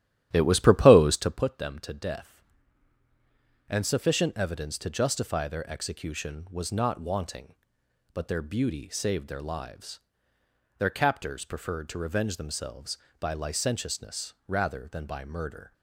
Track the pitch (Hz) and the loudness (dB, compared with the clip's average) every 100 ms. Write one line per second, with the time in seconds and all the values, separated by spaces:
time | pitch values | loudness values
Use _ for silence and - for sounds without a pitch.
0 | _ _ _ 87 78 90 - 101 143 98 | _ _ _ 2 4 6 6 10 12 12
1 | 76 - 87 - 131 - 71 71 - 73 | 10 2 -2 -2 -4 -4 -10 -10 -12 -8
2 | 95 - - _ _ _ _ _ _ _ | -6 -6 -10 _ _ _ _ _ _ _
3 | _ _ _ _ _ _ _ 104 101 139 | _ _ _ _ _ _ _ -2 0 0
4 | 165 160 165 - 92 85 76 - 95 - | 2 2 -2 -2 -4 -4 -6 -6 -6 -2
5 | 131 - - 82 73 80 - 78 - 80 | -2 -2 -2 -2 -2 -6 -8 -8 -8 -8
6 | 80 76 78 76 90 87 87 104 120 - | -8 -8 -8 -10 -10 -6 -4 0 -2 -2
7 | 82 98 87 64 - _ _ _ _ _ | -4 -4 -4 -10 -16 _ _ _ _ _
8 | _ - 82 85 76 104 131 76 - - | _ -10 -4 -4 -2 -2 -2 -2 -8 -4
9 | 107 92 69 69 76 78 62 52 - - | -2 -2 -4 -8 -6 -8 -8 -14 -16 -18
10 | _ _ _ _ _ _ _ _ 101 - | _ _ _ _ _ _ _ _ -2 4
11 | 143 - 71 67 - 82 - 82 78 87 | 2 2 -8 -10 -10 -8 -6 -6 -6 -6
12 | 82 104 110 87 76 - 65 64 - - | -2 0 -2 -4 -8 -8 -8 -12 -12 -12
13 | _ _ 85 78 73 - 127 117 82 - | _ _ -6 -4 -4 -2 -2 -4 -6 -10
14 | - - - _ - 95 92 67 65 82 | -10 -12 -12 _ -4 -2 -2 -4 -10 -10
15 | 76 71 67 82 78 - - _ | -8 -10 -8 -8 -8 -10 -20 _